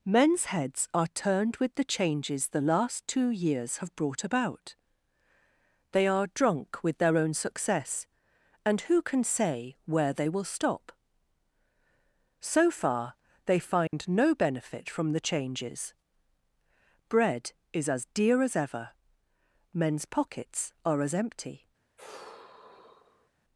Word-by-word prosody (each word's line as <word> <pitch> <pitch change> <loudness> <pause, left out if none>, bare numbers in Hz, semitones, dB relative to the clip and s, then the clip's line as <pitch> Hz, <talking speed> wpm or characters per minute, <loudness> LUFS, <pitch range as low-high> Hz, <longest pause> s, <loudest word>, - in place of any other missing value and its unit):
Men's 275 - +6
heads 135 -7 -1
are 170 -1 +4
turned 200 +4 +1
with 255 -2 -1
the 280 - +1
changes 150 - 0
the 155 - -2
last 165 - +1
two 255 -2 +2
years 150 - -1
have 185 -2 -10
brought 145 +1 -3
about. 250 +4 -2 1.2
They 190 0 +4
are 195 +1 +3
drunk 220 - 0
with 165 -3 0
their 165 -2 +5
own 155 -1 +2
success, - - -1 0.6
and 210 -1 +3
who 340 0 +3
can 265 -4 +1
say 140 - 0
where 155 -3 +2
they 150 +2 -1
will 195 +5 -1
stop? 300 - -2 1.5
So 330 +2 +4
far 120 - -2 0.3
they 185 -2 +4
find 160 -3 -1
no 240 - +5
benefit 125 - -2
from 160 -3 -2
the 160 - 0
changes. 130 -7 -4 1.1
Bread 225 - +2 0.2
is 160 -4 -2
as 130 -4 -1
dear 230 +4 +5
as 260 -5 +1
ever, 125 -7 -3 0.8
men's 155 -3 0
pockets 295 0 -3
are 155 -3 +1
as 145 +3 -1
empty. 215 +5 -5
170 Hz, 125 wpm, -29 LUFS, 145-225 Hz, 1.5 s, Men's